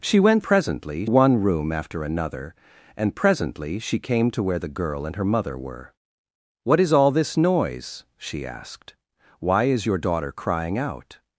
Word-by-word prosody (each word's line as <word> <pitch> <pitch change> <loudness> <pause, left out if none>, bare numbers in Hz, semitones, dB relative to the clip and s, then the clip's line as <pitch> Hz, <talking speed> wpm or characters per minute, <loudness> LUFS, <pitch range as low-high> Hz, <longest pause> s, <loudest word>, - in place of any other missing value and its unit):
She 205 - +4
went 220 +2 +6
presently 85 - 0
one 130 +3 +6
room 90 -8 0
after 80 0 -6
another, 80 +1 -6 0.4
and 105 -2 -1
presently 85 - 0
she 115 0 -3
came 120 0 0
to 110 - -3
where 95 -3 -1
the 85 - -7
girl 75 -2 -5
and 80 - -7
her 100 - -3
mother 100 - -1
were. 65 -1 -12 0.7
"What 160 - +4
is 185 -4 +3
all 140 -2 +6
this 155 +2 0
noise?" 160 - 0
she 70 -4 -8
asked. 60 - -14 0.4
"Why 95 +6 +2
is 125 -5 0
your 100 -4 +1
daughter 80 -4 -3
crying 80 +7 -4
out?" 135 +3 -7
100 Hz, 170 wpm, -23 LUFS, -, 0.7 s, went